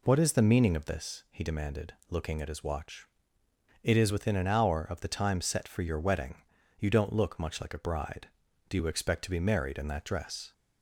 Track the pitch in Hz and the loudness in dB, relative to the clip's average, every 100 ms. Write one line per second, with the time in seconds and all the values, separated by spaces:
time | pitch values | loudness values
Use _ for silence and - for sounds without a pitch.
0 | - 139 160 - 107 120 117 78 - 80 | 4 4 4 6 6 8 6 2 -2 -8
1 | - - _ - 82 78 76 71 82 - | -8 -14 _ -6 -4 -2 -4 -6 -10 -16
2 | _ 87 - 78 73 76 76 71 - - | _ -6 -4 -6 -6 -6 -4 -6 -8 -18
3 | - _ _ _ _ _ _ _ 113 113 | -20 _ _ _ _ _ _ _ 2 4
4 | 107 101 - 98 92 110 107 80 78 87 | 4 2 0 0 2 4 4 2 -4 -8
5 | - - 101 92 - - - - 82 78 | -8 -2 0 0 -2 -4 -6 -6 -4 -2
6 | 87 90 64 - _ _ _ _ 101 110 | 0 0 -2 -12 _ _ _ _ 2 4
7 | 101 110 98 - 80 - - - 85 80 | 4 0 0 -2 -6 -6 -10 -8 -4 -4
8 | - - - _ _ _ _ 95 80 - | -4 -10 -16 _ _ _ _ -2 0 -2
9 | - 87 - 87 92 101 67 67 73 73 | -2 -2 -2 -2 2 0 -2 -6 -6 -6
10 | - 92 - - - _ _ _ | -4 -6 -6 -12 -12 _ _ _